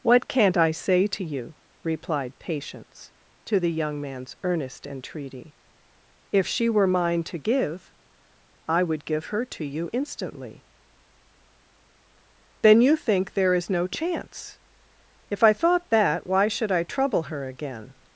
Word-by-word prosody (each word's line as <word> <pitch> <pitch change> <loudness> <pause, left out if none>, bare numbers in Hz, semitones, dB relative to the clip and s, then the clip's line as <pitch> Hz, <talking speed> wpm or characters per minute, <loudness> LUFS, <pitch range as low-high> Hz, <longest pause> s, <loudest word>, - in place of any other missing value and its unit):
"What 245 +2 +5
can't 205 -8 +3
I 165 -1 +5
say 180 +3 +2
to 200 -1 -5
you?" 140 -6 -7 0.3
replied 150 -5 -4
Patience 155 -4 -9 0.3
to 205 - +2
the 170 -2 0
young 150 -2 -3
man's 130 -2 -9
earnest 160 -8 -3
entreaty. 140 +1 -10 0.8
"If 195 -2 +3
she 235 0 +1
were 210 -4 +4
mine 170 -2 +1
to 170 - -7
give, 185 - -2 0.7
I 170 +3 +3
would 160 -3 -3
give 155 0 -3
her 215 +4 -2
to 205 - -9
you 150 +4 -5
instantly." 270 +5 -6 2.0
"Then 215 +1 +9
you 275 +5 +6
think 205 -11 -1
there 190 -2 +3
is 175 +1 -1
no 180 -2 0
chance. 330 - -6 0.7
If 205 +2 -3
I 220 -1 +9
thought 350 +8 +1
that, 220 -3 +3
why 190 +2 +3
should 220 -1 -2
I 175 -2 +2
trouble 265 0 0
her 145 -2 -7
again?" 130 -3 -9
175 Hz, 145 wpm, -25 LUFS, 150-215 Hz, 2.0 s, Then